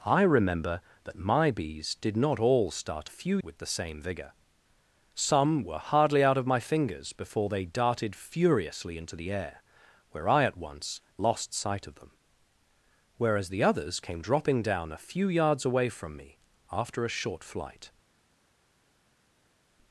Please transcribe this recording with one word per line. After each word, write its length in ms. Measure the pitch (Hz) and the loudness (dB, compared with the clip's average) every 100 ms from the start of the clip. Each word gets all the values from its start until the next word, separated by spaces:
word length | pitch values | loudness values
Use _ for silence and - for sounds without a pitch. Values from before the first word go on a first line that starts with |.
I 180 | - 147 | 4 4
remember 580 | 196 139 95 85 85 85 _ _ | 6 6 4 0 -2 -6 _ _
that 160 | - 101 | -16 -6
my 320 | 92 127 160 | 0 2 2
Bees 440 | 101 78 78 - - | 0 -6 -8 -8 -4
did 160 | 110 107 | -2 0
not 220 | 147 117 | 0 2
all 320 | 113 131 92 | 4 4 2
start 380 | - - 78 - | -4 -8 -8 -10
few 300 | - 175 196 | -10 -4 -4
with 160 | 85 80 | -4 -12
the 100 | 85 | -8
same 340 | - 85 76 | -6 -6 -6
vigour. 320 | 80 85 71 _ _ _ _ _ _ _ _ | -8 -8 -12 _ _ _ _ _ _ _ _
Some 480 | - - 147 143 156 | -6 2 4 4 2
were 160 | 90 78 | -2 -8
hardly 460 | - 147 151 147 | 2 4 6 6
out 140 | 139 135 | 6 4
of 80 | 127 | 2
my 120 | 127 | 0
fingers 540 | - 156 135 71 - | 2 0 0 -4 -12
before 360 | - 95 113 101 | -12 -4 -2 0
they 180 | 101 92 | -2 -2
darted 500 | 123 120 120 113 - | 0 0 0 -4 -8
furiously 840 | - 165 175 123 76 - 90 82 | -10 2 4 4 0 -8 -8 -8
into 180 | 82 82 | -10 -8
the 140 | 87 | -6
air, 320 | 101 82 - _ _ - _ _ | -4 -6 -12 _ _ -20 _ _
where 180 | 76 87 | -4 2
I 160 | 143 | 4
at 140 | 120 90 | 4 0
once 440 | 80 71 - - _ - | -12 -12 -12 -12 _ 0
lost 360 | 107 110 - | 0 0 -6
sight 320 | - 104 98 - | -6 -4 -4 -8
of 100 | - | -18
them, 160 | - _ _ _ _ _ _ _ _ _ _ _ | -20 _ _ _ _ _ _ _ _ _ _ _
whereas 320 | 117 104 87 | 2 2 0
the 120 | 98 | 2
others 380 | 170 208 76 - | 2 2 -4 -8
came 220 | - 85 | -8 -8
dropping 420 | 101 143 156 131 | 0 0 2 0
down 280 | 107 92 80 | 0 -2 -4
a 60 | 78 | -10
few 300 | - 175 196 | -8 -2 0
yards 360 | 165 156 139 | 2 2 2
away 240 | 135 127 123 | 2 2 0
from 280 | - 80 71 | -4 -12 -12
me, 220 | 69 _ _ _ _ | -16 _ _ _ _
after 320 | 92 120 - | -4 -4 -4
a 60 | 117 | -4
short 340 | - 117 90 | -4 -6 -8
flight. 480 | - 98 69 - - _ _ _ _ _ _ _ _ _ _ _ _ _ _ _ _ _ _ _ _ | -10 -10 -10 -14 -20 _ _ _ _ _ _ _ _ _ _ _ _ _ _ _ _ _ _ _ _